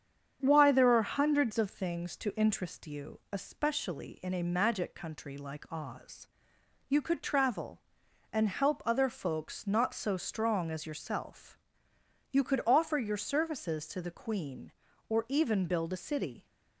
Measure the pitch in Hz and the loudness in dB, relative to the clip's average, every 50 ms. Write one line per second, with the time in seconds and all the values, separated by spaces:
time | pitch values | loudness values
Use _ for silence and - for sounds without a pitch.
0 | _ _ _ _ _ _ _ _ 277 262 285 294 294 285 262 262 254 247 240 226 | _ _ _ _ _ _ _ _ 2 6 8 8 8 8 8 8 6 8 6 6
1 | 208 - - - 285 302 302 285 285 220 - 226 214 196 - - 190 175 175 170 | 4 2 0 2 2 4 4 4 2 2 2 0 -2 -2 -2 -4 -4 -4 -2 -4
2 | 170 175 - - - 214 - 214 214 220 - - 180 165 - - - 151 147 147 | -4 -6 -8 -4 -4 -4 0 4 2 2 2 0 -6 -8 -8 -14 -10 -8 -8 -8
3 | 139 - - - _ _ - 185 - - - _ - 302 294 - - - 156 139 | -8 -10 -12 -16 _ _ -8 -8 -8 -10 -6 _ -2 0 0 -2 -4 -4 -6 -6
4 | 120 - - - - 180 185 180 175 175 175 180 196 226 220 - 165 - _ - | -8 -10 -10 -8 -6 -4 -2 -2 -2 -2 0 2 0 0 0 -2 -4 -6 _ -10
5 | - 160 156 - - 143 139 143 143 139 143 147 - - 165 160 151 131 - - | -10 -10 -10 -10 -12 -12 -10 -10 -10 -10 -10 -12 -10 -8 -8 -8 -6 -8 -10 -12
6 | - - - - - _ _ _ _ _ _ _ _ _ _ _ _ _ 269 294 | -16 -18 -20 -20 -20 _ _ _ _ _ _ _ _ _ _ _ _ _ 0 0
7 | - - 320 262 - - - 277 269 262 202 180 131 - - - _ _ _ _ | 2 0 -2 -2 -2 0 0 2 2 2 0 -4 -8 -8 -10 -16 _ _ _ _
8 | _ _ _ _ _ _ - 220 220 208 - - 269 294 294 - - 226 233 247 | _ _ _ _ _ _ 0 2 2 2 2 2 2 2 2 2 0 0 2 2
9 | 269 247 - - - 175 160 156 151 - - - - 196 196 220 240 - - - | 2 0 0 -4 -2 -2 -2 -2 -4 -8 -14 -8 -4 0 2 2 2 0 -2 -4
10 | - 214 190 180 - - - - 220 226 220 190 165 165 160 156 - 160 151 - | -2 -2 -2 -2 -4 -8 -4 -2 0 2 2 0 0 -2 -4 -6 -6 -8 -10 -10
11 | - - 214 156 - - - - - - - _ _ _ _ _ _ _ _ _ | -6 -4 -4 -4 -4 -6 -14 -18 -20 -20 -20 _ _ _ _ _ _ _ _ _
12 | _ _ _ _ _ _ - 269 262 - 277 240 - 233 247 285 - - 311 285 | _ _ _ _ _ _ 0 0 2 2 0 2 4 4 4 4 4 2 -2 -2
13 | 226 202 214 202 - - - 294 330 320 311 - - 175 160 151 - - - 190 | 0 -2 -4 -4 -4 -2 0 0 0 0 -4 -6 -4 -4 -4 -4 -6 -6 -8 -6
14 | 160 170 - - - 226 220 202 160 139 131 123 - - _ _ _ _ _ _ | -6 -6 -10 -8 -6 -4 -4 -2 -4 -4 -8 -10 -12 -16 _ _ _ _ _ _
15 | _ _ 220 226 226 - 269 294 320 233 214 196 180 156 180 165 165 165 185 - | _ _ 0 0 0 0 0 0 2 2 2 0 2 2 0 0 0 -2 -6 -8
16 | - - 294 277 196 139 120 - _ _ _ _ _ _ _ _ | -4 -4 -2 -2 -2 -4 -6 -12 _ _ _ _ _ _ _ _